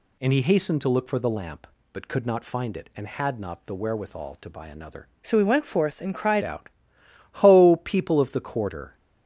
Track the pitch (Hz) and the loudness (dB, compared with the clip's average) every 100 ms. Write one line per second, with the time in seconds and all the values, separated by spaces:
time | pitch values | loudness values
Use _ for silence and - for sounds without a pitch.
0 | _ _ 131 135 127 196 - 151 135 127 | _ _ 0 0 2 2 2 0 0 0
1 | 127 127 120 110 87 78 - _ _ 98 | 0 -4 -2 -4 -8 -14 -20 _ _ -16
2 | - 135 117 113 - 123 123 80 - - | -8 -6 -4 -6 -6 -8 -6 -10 -14 -14
3 | 104 - 139 120 95 87 - 92 110 110 | -14 -6 -6 -6 -12 -12 -12 -8 -6 -6
4 | 95 85 71 67 85 80 80 73 80 - | -8 -12 -12 -14 -16 -16 -16 -16 -16 -18
5 | - _ - 220 202 277 - 190 151 - | -20 _ -2 0 2 0 0 -2 -2 -4
6 | 190 185 214 214 87 76 - _ _ _ | -10 -4 0 0 -2 -10 -14 _ _ _
7 | _ - _ - 202 190 175 165 - 196 | _ -20 _ 6 8 10 8 6 0 -2
8 | - 156 131 127 - 117 101 78 67 _ | 2 0 0 -4 -6 -6 -6 -6 -16 _
9 | _ _ | _ _